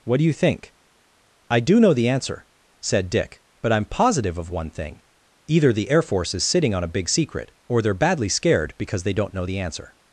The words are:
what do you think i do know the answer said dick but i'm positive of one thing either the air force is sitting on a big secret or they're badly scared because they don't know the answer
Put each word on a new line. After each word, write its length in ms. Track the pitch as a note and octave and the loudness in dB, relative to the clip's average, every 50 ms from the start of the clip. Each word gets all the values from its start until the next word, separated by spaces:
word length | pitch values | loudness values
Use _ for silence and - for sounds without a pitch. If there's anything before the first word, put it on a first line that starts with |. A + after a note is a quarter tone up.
| _ | _
what 140 | A2 B2 | 0 0
do 60 | C#3 D#3 | 2 2
you 100 | E3 C#3+ | 0 2
think 400 | - - D#3+ G2 - - - _ _ _ _ _ _ _ _ _ _ _ _ _ _ _ _ | 2 0 0 0 -2 -10 -20 _ _ _ _ _ _ _ _ _ _ _ _ _ _ _ _
i 100 | A#2+ A#2+ | 0 0
do 200 | A#2+ B2+ G3 A#3+ | 4 4 6 6
know 140 | A3+ G3 D3+ | 6 6 4
the 160 | B2 A#2 A#2+ | 4 2 0
answer 380 | C3 C3 - - - - - _ _ _ _ _ _ _ | 0 -2 -4 -8 -10 -12 -14 _ _ _ _ _ _ _
said 300 | - - B2 G2+ F#2+ F2+ | -4 0 0 0 0 0
dick 320 | A#2 G2+ - - - _ _ _ _ _ | -2 -2 -2 -2 -10 _ _ _ _ _
but 100 | - A#2 | 0 0
i'm 140 | A2 G#2+ G#2 | 0 0 0
positive 520 | - - - G#3 B3+ A3+ D3+ G#2+ F#2 E2 | -4 0 2 2 2 2 0 -2 -2 -4
of 120 | F2 E2+ E2+ | -6 -8 -6
one 200 | F2 E2+ D#2+ D#2 | -6 -6 -6 -8
thing 340 | - - D#2+ D2 D2+ - _ _ _ _ _ _ _ _ _ | -8 -10 -10 -10 -12 -18 _ _ _ _ _ _ _ _ _
either 240 | - D3+ E3+ D3 C3+ | 0 2 4 4 4
the 180 | A2 G#2+ G2+ - | 4 2 0 2
air 120 | C#3 E3 | 2 2
force 320 | D3+ - G#2 F#2 E2+ - - | 2 2 -2 -2 -2 -2 -4
is 100 | F#2 - | -4 -4
sitting 300 | - - F#3 E3 A#2+ G2+ | 0 0 2 2 2 0
on 100 | F2+ F2 | -2 -4
a 40 | |
big 200 | E2 E2+ G2+ F2+ | -4 -4 -6 -4
secret 440 | - - - D#3 - - - A1+ - _ _ _ | -2 -2 -2 -2 -2 -6 -10 -10 -12 _ _ _
or 140 | - B2 A#2 | -2 -2 0
they're 120 | G#2+ G#2+ G2 | 2 0 0
badly 360 | F2+ D3+ E3+ F#3+ D#3 A2 F#2+ | 2 0 0 0 -2 -2 -4
scared 440 | - - - E3+ D3 F2+ D#2 D#2 - | -4 -2 0 2 2 2 0 -4 -8
because 260 | - G#2 - - F#2 E2+ | -10 -8 -6 -6 -4 -4
they 100 | G#2 F#2+ | -2 -2
don't 200 | G#2+ G2+ F#2 F#2+ | -2 -4 -4 -6
know 120 | F#2+ F2+ | -8 -6
the 160 | F#2 F#2 G2 | -6 -6 -6
answer 360 | F#2 E2 - - - - _ _ _ _ | -6 -6 -8 -10 -16 -16 _ _ _ _